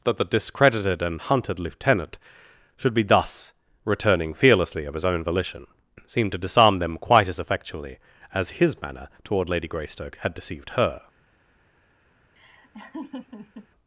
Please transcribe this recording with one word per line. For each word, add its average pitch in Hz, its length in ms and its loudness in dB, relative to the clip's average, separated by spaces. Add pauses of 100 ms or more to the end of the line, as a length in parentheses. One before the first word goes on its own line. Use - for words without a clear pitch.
That 117 140 0
the - 80 0
discredited 104 760 2
and 82 180 -4
hunted 113 380 -2
lieutenant 87 580 -2 (600)
should 120 180 -2
be 113 80 4
thus 98 500 2 (320)
returning 87 480 0
fearlessly 90 540 2
of 73 80 -10
his 80 100 -4
own 87 180 0
volition, 85 440 -4 (400)
seemed 110 260 -2
to 92 60 -6
disarm 98 400 4
them 85 180 -4
quite 107 320 4
as 90 100 -6
effectually 78 600 -6 (340)
as 92 200 -2
his - 280 0
manner 67 280 -12 (160)
toward 92 240 -2
Lady 82 200 -2
Greystoke - 540 -10
had 92 100 -4
deceived - 380 -12
her. 85 320 -2 (2750)